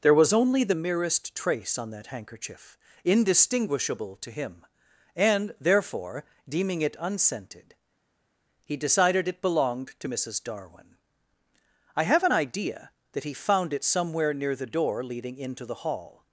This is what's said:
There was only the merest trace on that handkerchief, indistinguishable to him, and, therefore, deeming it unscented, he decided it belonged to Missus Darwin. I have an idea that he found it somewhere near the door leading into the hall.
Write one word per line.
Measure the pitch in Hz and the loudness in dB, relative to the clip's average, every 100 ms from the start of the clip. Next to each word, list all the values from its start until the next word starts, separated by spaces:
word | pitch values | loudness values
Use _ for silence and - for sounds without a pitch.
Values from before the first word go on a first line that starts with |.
There | 151 | 6
was | 151 156 | 8 8
only | 214 254 269 | 6 4 2
the | 214 | 0
merest | 170 175 175 170 - - - | 0 -2 -2 0 -2 -4 -4
trace | 185 127 92 - | -2 -2 -4 -6
on | 113 | -6
that | 107 - | -10 -10
handkerchief, | 123 107 113 - 90 - - _ _ | -12 -12 -14 -14 -14 -20 -20 _ _
indistinguishable | 170 214 196 180 - 247 208 139 - 107 104 95 | 2 4 4 4 4 2 0 -2 -2 -4 -6 -10
to | - | -12
him, | 110 127 87 _ _ _ _ _ - | -8 -8 -10 _ _ _ _ _ 0
and, | 214 202 208 - | 2 2 -2 -2
therefore, | 143 202 - 104 90 120 - _ - | 4 4 2 -8 -8 -10 -14 _ -6
deeming | 151 190 175 | -2 -2 0
it | 151 - | -2 -2
unscented, | 175 202 - 117 95 - _ _ _ _ _ _ _ _ _ _ _ | -6 0 0 -2 -10 -20 _ _ _ _ _ _ _ _ _ _ _
he | 143 | -4
decided | 143 - 180 185 175 | 2 4 4 4 -2
it | 175 | -2
belonged | 185 160 131 123 131 - | 0 2 2 -2 -8 -10
to | - | -6
Missus | 120 - 107 | -4 -4 -6
Darwin. | - 104 92 - _ _ _ _ _ _ _ _ _ _ _ - | -8 -12 -14 -20 _ _ _ _ _ _ _ _ _ _ _ -2
I | |
have | 160 320 | 2 4
an | 370 | 4
idea | 208 139 196 175 - - _ _ | 2 0 -4 -6 -6 -16 _ _
that | 139 | -8
he | 147 | -6
found | 135 - 190 175 | -4 2 2 2
it | 143 | -2
somewhere | - 185 175 160 151 | 0 0 0 0 0
near | 143 139 | 0 -2
the | 131 127 | -4 -4
door | 160 147 110 | 0 0 -2
leading | 127 120 123 131 | -6 -6 -8 -8
into | 135 127 | -10 -8
the | 110 117 | -8 -6
hall. | 165 113 85 - _ | -4 -6 -8 -20 _